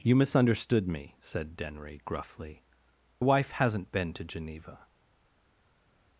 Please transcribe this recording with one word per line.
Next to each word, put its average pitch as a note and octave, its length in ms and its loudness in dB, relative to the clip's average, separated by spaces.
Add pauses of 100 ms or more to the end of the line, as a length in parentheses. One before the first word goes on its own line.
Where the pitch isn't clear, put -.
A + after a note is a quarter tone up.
"You A#2 120 6
misunderstood A#2+ 720 4
me," D2+ 320 -6
said D#2+ 380 -8
Denry, D2+ 480 -10
gruffly. D2+ 580 -10 (540)
"Wife C3+ 320 2
hasn't G#2+ 400 0
been F2 240 -2
to - 80 -10
Geneva." D#2+ 640 -12 (1300)